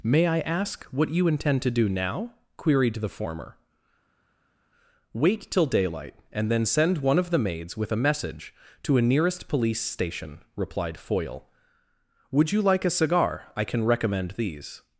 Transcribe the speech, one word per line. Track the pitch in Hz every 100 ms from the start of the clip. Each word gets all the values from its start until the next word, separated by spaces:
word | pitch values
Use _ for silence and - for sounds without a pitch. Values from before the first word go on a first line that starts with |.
"May | 110 151
I | 175 165
ask | - 170 202 -
what | - 127 151
you | 170 175
intend | 151 151 135
to | 127
do | 120 107
now?" | 92 92 123 240 _ _ -
queried | 160 139 127
the | 107 104
former. | - 95 80 57 - _ _ _ _ _ _ _ _ _ _ _ _ _ _ _
"Wait | 117 156 220 -
till | 190 147
daylight | 101 92 80 71 - _
and | 107 107
then | 113 113
send | - 165 170
one | 135 151
of | 170
the | 165
maids | 104 82 85 -
with | 107
a | 110
message | 139 147 80 78 - _ - _
to | - 131
a |
nearest | 117 135 175 175 -
police | 143 117 110
station," | - - 87 - 80 73 _ -
replied | 95 98 85 80
Foyle. | - 101 78 65 _ _ _ _ _ _ _ _ _
"Would | 135 156
you | 208
like | 196 190
a | 180
cigar? | - 156 175 98 78 - -
I |
can | 110 120 110
recommend | 117 107 98 90
these." | - 104 76 - - _